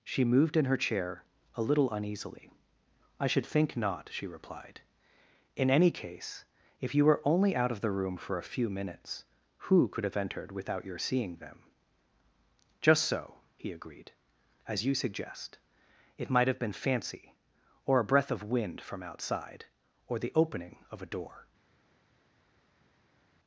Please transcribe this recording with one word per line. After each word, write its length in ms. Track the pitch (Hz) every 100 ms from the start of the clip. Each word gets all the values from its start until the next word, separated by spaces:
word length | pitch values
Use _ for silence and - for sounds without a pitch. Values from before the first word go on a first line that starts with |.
She 200 | - -
moved 340 | 120 123 156 160
in 80 |
her 120 | 131 131
chair 460 | - 104 90 90 _ _ _
a 60 | -
little 300 | 113 151 131
uneasily. 600 | 107 104 104 - - - _ _ _ _ _ _ _
"I 80 | 135
should 180 | 139
think 320 | - 151 156 120
not," 320 | 107 85 -
she 140 | -
replied. 560 | 95 82 - 80 - - _ _ _ _ _ _ _
"In 140 | - 131
any 220 | 139 175
case, 520 | - 90 90 - - - _ _ _
if 160 | 127
you 100 | 143
were 160 | 147 151
only 320 | 143 175 202
out 160 | 151 123
of 100 | 110
the 100 | 110
room 260 | 98 95 92
for 200 | - 90
a 60 |
few 260 | - - 113
minutes, 560 | 98 95 87 - - _ _ _ _ -
who 200 | 185 117
could 160 | -
have 140 | 101 101
entered 340 | 98 - 85
without 340 | 98 98 95
your 120 | 98 90
seeing 400 | - 131 98 82
them?" 260 | 76 76 _ _ _ _ _ _ _ _ _ _ _ _
"Just 240 | - 160
so," 360 | - 92 - - _ _
he 140 | 107
agreed. 400 | 82 82 73 - _ _ _ _ _ -
"As 180 | 104
you 100 | 117
suggest, 640 | 135 117 98 - - - - _ _ _ _ _ -
it 140 | 123
might 160 | 127 123
have 120 | 127
been 140 | 110
fancy, 640 | - 135 123 - - - _ _ _ _ _
or 140 | - 131
a 60 |
breath 260 | 101 139 -
of 120 | 107
wind 380 | 104 123 101 80
from 220 | - 92
outside, 600 | 90 - - 95 - - - _ _ _ _
or 100 | 117
the 140 | 117
opening 480 | 160 160 120 87 - _
of 120 | 101
a 60 | 92
door." 400 | 95 - - - _ _ _ _ _ _ _ _ _ _ _ _ _ _ _ _ _ _ _